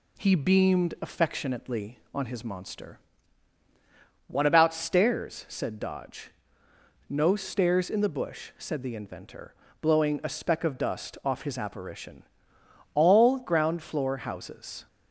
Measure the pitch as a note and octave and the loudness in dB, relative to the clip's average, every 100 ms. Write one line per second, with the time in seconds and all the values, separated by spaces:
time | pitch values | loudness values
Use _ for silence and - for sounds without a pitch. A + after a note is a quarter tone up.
0 | _ - G3 F3+ C#3 F#3+ F#3+ F#3 F3 - | _ -2 2 2 4 4 6 4 2 -4
1 | - - E3 - C3+ B2 - A#2 G2+ A#2+ | -10 0 0 0 -4 -4 -4 -4 -4 -10
2 | _ C#3 A#2+ B2 A2+ F#2+ F#2+ - - - | _ -6 -4 -6 -6 -8 -10 -12 -14 -16
3 | _ _ _ _ _ _ _ _ _ _ | _ _ _ _ _ _ _ _ _ _
4 | _ _ _ C3 D3 D#3+ E3 - - F3+ | _ _ _ 0 6 6 6 2 2 4
5 | A3+ D3+ E2 - - - B2 G#2+ F#2+ D2 | 4 2 -4 -10 -12 -6 -6 -6 -6 -8
6 | - - - _ _ _ _ _ _ _ | -12 -18 -18 _ _ _ _ _ _ _
7 | _ C#3+ D#3+ G3+ - - F3 F3+ F3+ G#3 | _ 0 2 0 -2 2 4 2 0 0
8 | G3+ C#3+ G#2+ - - _ - D3+ B2+ A2+ | 0 -2 -6 -6 -16 _ -8 -6 -4 -6
9 | G#2 F2+ G2 - - _ _ _ D#3 D#3 | -8 -12 -12 -14 -16 _ _ _ 2 4
10 | D3+ D3 C#3+ - - D#3+ D#3+ C3 A#2+ F2+ | 2 0 -4 -4 -2 0 -2 -2 -4 -4
11 | - - C#3 C3 D3 B2+ G#2 G#2+ F#2 E2+ | -8 -6 -4 -2 -4 -6 -6 -6 -10 -10
12 | - C#2+ - _ _ _ _ - _ - | -14 -16 -20 _ _ _ _ -20 _ 2
13 | E3 G#3 A#3+ C4 C4 E3 D#3 E3+ - D3+ | 6 8 6 4 0 0 2 -2 -4 -2
14 | C3+ C3+ B2 F#2 - - - - - _ | -2 -4 -6 -8 -10 -14 -14 -14 -16 _
15 | _ | _